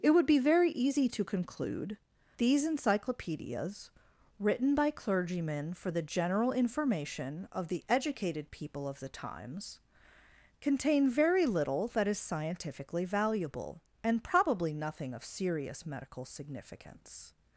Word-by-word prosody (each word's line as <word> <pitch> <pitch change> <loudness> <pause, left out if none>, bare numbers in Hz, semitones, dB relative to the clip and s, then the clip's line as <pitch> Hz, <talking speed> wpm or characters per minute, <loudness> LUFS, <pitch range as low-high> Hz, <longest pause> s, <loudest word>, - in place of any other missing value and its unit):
It 300 - +7
would 345 +1 +7
be 300 -2 +7
very 330 +5 +6
easy 275 +1 +2
to 215 - -2
conclude 200 +2 -4 0.4
these 275 +5 +5
encyclopedias, 210 - -2 0.5
written 250 +7 +3
by 295 0 +4
clergymen 175 - -2
for 185 +1 -5
the 170 0 -1
general 185 - +1
information 225 - -1
of 180 -3 -5
the 175 - -3
educated 215 - 0
people 145 -2 -9
of 140 0 -7
the 135 - -8
times, 150 - -10 0.8
contain 280 0 +4
very 325 +6 +5
little 165 - +1
that 215 -3 +1
is 205 -1 +1
scientifically 160 0 -4
valuable, 205 -5 -2 0.2
and 230 0 +2
probably 255 - +3
nothing 150 -4 -6
of 115 - -12
serious 165 -4 -4
medical 135 -3 -9
significance. 140 -1 -14
195 Hz, 125 wpm, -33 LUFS, 155-260 Hz, 0.8 s, It